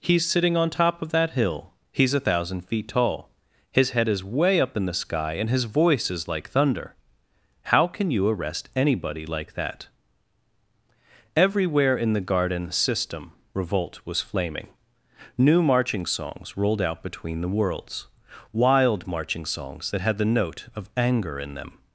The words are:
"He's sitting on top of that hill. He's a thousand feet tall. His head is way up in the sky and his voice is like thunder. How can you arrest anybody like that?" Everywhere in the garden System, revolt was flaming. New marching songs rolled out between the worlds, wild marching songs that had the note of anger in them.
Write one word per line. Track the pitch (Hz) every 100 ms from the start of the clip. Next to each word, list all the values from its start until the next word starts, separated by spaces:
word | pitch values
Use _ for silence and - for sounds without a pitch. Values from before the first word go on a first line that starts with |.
"He's | - 175 -
sitting | 180 170 170
on | 165
top | - 170 170
of | 160
that | 165 165
hill. | 131 101 76 - _ _
He's | - 131
a | 139
thousand | 131 87 85 92
feet | 90 110 107
tall. | 123 120 82 - _ _ _ _
His | - 131
head | 120 113
is | 98
way | 95 123 180 190
up | 135
in | 107 92
the |
sky | 90 - 82 78
and | 82 110
his | 127
voice | 117 123 170 135 -
is | 87 85
like | 80 -
thunder. | 135 147 101 - _ _ _ _ _ _ _
How | - 123 175
can | 175 196
you | 113 101
arrest | 101 76 85 -
anybody | 131 143 107 78 78 80
like | 80 78
that?" | - 78 - - _ _ _ _ _ _ _ _ _ _ _ _ - _
Everywhere | - 190 202 185 147 135
in | 127 113
the | 107
garden | 92 95 90 90 87
System, | - - 113 - 80 76 - _
revolt | 95 87 98 85 -
was | - 85
flaming. | - 98 87 76 - _ _ _ _ _ - -
New | 135 170
marching | 160 127 123 101
songs | 85 - 73 - -
rolled | - 101 107
out | 87 82
between | 90 - 82 82
the | 87
worlds, | 104 98 82 - - - _ _ - -
wild | 110 123 135 127 104
marching | - 82 80 85
songs | 80 - 69 73 -
that | 98
had | 104 104
the | 107
note | 117 87 - - -
of | 95 -
anger | 123 123 92 71
in | 71
them. | 69 - - _